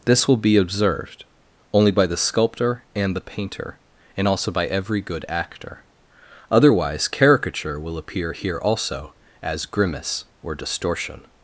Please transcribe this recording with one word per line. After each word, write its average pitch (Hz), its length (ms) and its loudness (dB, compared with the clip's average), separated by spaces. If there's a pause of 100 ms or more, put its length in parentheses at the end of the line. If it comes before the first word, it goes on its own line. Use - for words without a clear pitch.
This 120 220 4
will 131 100 6
be 107 200 4
observed, 95 680 0 (480)
only 104 180 6
by 95 160 4
the 85 100 -4
sculptor 120 680 0 (120)
and 98 200 -2
the - 60 -4
painter, - 580 -10 (380)
and 98 100 2
also 98 240 0
by 87 160 -2
every 98 340 -2
good 85 280 -8
actor; - 560 -8 (640)
otherwise 98 580 4
caricature 90 720 2
will 82 180 -6
appear 82 360 -6
here 87 260 -6
also 78 560 -2 (280)
as 80 240 -4
grimace 87 580 -2 (180)
or 78 140 -8
distortion. - 680 -6 (220)